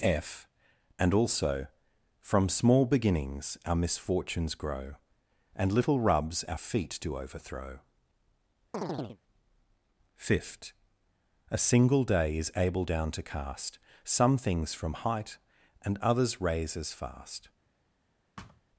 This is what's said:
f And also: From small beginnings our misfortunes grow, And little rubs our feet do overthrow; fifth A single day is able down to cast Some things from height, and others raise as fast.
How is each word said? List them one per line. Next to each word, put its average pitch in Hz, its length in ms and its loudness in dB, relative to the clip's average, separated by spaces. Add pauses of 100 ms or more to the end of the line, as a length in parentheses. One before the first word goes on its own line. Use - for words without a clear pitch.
f - 460 -2 (500)
And 90 160 4
also: 73 540 2 (520)
From 95 280 4
small 127 380 6
beginnings 90 800 0
our 85 100 0
misfortunes 85 800 -2
grow, 69 400 -8 (600)
And 95 160 0
little 123 280 2
rubs 85 460 2
our 82 120 -6
feet - 460 -4
do 71 160 -6
overthrow; 65 640 -12 (2250)
fifth - 580 -2 (800)
A 110 60 -2
single 127 460 4
day 82 340 2
is 80 180 -4
able 92 300 0
down 80 280 0
to 80 100 -8
cast - 560 -10 (240)
Some 127 340 4
things 87 400 0
from 78 200 -6
height, 110 440 -4 (460)
and 101 160 -2
others 120 420 0
raise 82 340 0
as 80 180 -8
fast. - 580 -14 (1300)